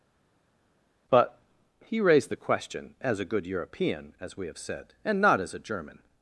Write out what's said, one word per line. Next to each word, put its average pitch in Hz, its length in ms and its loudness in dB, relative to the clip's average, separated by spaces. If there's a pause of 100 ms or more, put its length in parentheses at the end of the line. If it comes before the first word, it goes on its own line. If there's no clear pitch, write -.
(1080)
But 123 280 6 (480)
he 220 160 -4
raised 160 260 6
the 104 80 -8
question, - 640 -6
as 120 180 -2
a 101 60 -4
good 90 220 -2
European, 87 720 -6
as 90 160 -12
we 95 100 -8
have 78 120 -12
said, - 340 -12 (140)
and 196 160 0
not 165 180 4
as 85 140 -8
a - 60 -10
German. 85 400 -10 (220)